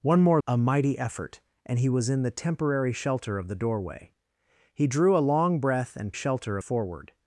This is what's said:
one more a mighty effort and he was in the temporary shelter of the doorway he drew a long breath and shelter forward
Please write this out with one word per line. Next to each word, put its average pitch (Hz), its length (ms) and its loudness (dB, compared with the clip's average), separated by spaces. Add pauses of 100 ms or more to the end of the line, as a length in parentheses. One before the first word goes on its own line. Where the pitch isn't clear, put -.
one 170 180 6
more 170 240 6
a 123 120 0
mighty 131 420 2
effort 110 400 -8 (260)
and 123 140 -2
he 131 100 2
was 123 200 2
in 135 140 0
the 123 80 0
temporary 143 600 -2
shelter 120 480 -4
of 90 80 -8
the 101 80 -6
doorway 101 580 -6 (640)
he 147 140 0
drew 175 280 4
a - 20 4
long 156 420 2
breath 127 340 -2
and 101 180 -8
shelter 120 500 -4
forward 92 520 -6 (140)